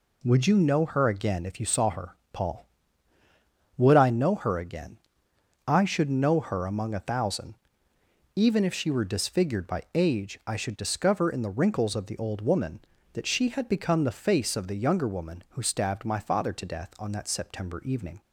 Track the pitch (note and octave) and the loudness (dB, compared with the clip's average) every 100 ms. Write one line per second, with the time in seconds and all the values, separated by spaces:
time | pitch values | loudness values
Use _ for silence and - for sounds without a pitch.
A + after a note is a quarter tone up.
0 | _ _ B2 B2+ C3 G#3 D3+ C#3+ D#3+ C#3 | _ _ 4 4 6 4 4 2 2 2
1 | C3 G2 A2 F2+ F2+ - A2 - A2 F#2 | 2 2 0 -2 -4 -6 -2 2 2 0
2 | F2+ - _ - F2+ - _ _ _ _ | -12 -16 _ -6 -6 -6 _ _ _ _
3 | _ _ _ _ _ _ _ - B2+ D3+ | _ _ _ _ _ _ _ 4 8 8
4 | C3 A#2 D3+ G#3 A2+ F2 F2 E2+ D2 - | 8 4 0 0 -2 -2 -4 -12 -14 -18
5 | _ _ _ _ _ _ - D#3 G3 - | _ _ _ _ _ _ 0 2 2 0
6 | D3 C3 C#3+ E3 - F#2+ F#2 G#2 A2 G2+ | 0 2 2 2 0 -4 -2 -2 -4 -4
7 | - B2 G#2+ - - G#2+ _ _ _ _ | -4 -2 -2 -2 -10 -20 _ _ _ _
8 | _ _ _ - A#3 A3 F#3 - D#3+ C3 | _ _ _ 2 4 4 0 0 -2 0
9 | G2 G2+ - - F3 G#2+ E2+ F2+ - D#3+ | 0 -2 0 0 0 -2 -4 -8 -2 0
10 | F3+ A2+ G2 - - G#2+ - G#2 G2+ - | 2 0 -4 -10 -6 -6 -6 -6 -6 0
11 | F#3 G3+ E3+ C3 G#2+ G2+ G3 G#3 A2 A2 | 0 2 -2 -2 -4 0 0 2 0 -2
12 | G2+ A2 A2 G#2 A2 F3+ E2+ F#2+ _ _ | -6 -6 -4 -2 0 0 -2 -10 _ _
13 | _ - - - B3 C#4 A#3+ G3 - E3 | _ -8 -4 -2 -2 -2 -4 -2 2 2
14 | C3+ - - F3+ A2 A2 F#2 G2+ B2+ F#3 | 2 0 0 0 0 -4 -4 -2 0 0
15 | B2+ F#2+ E2 F2 - - A2+ - G2 G2 | 0 -4 -8 -14 -12 -6 -4 0 -2 -2
16 | A2+ G#2+ - F#3 B2+ - F2+ E2 - - | -2 -4 0 0 0 -6 -8 -8 -10 -10
17 | G#2+ G2+ - - - - F#2 E2+ C3 C3 | -8 -6 -6 -6 -8 -8 -8 -8 -6 -6
18 | F2 E2+ _ | -6 -14 _